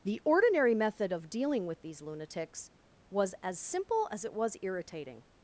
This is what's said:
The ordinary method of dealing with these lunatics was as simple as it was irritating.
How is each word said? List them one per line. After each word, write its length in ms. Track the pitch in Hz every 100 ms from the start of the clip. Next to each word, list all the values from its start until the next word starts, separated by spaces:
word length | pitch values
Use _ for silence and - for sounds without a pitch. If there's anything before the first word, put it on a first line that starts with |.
The 180 | 196 220
ordinary 500 | 302 330 466 349 247
method 380 | 220 214 - 196
of 180 | 175 160
dealing 360 | 220 277 269
with 160 | 175 165
these 200 | 160 151
lunatics 720 | 151 156 156 175 160 - - _ _ _ _
was 260 | 196 190 -
as 160 | 185 175
simple 480 | - 359 392 453 427
as 120 | 180
it 100 | 220
was 220 | 214 226 -
irritating. 640 | 190 185 - 160 135 113 - _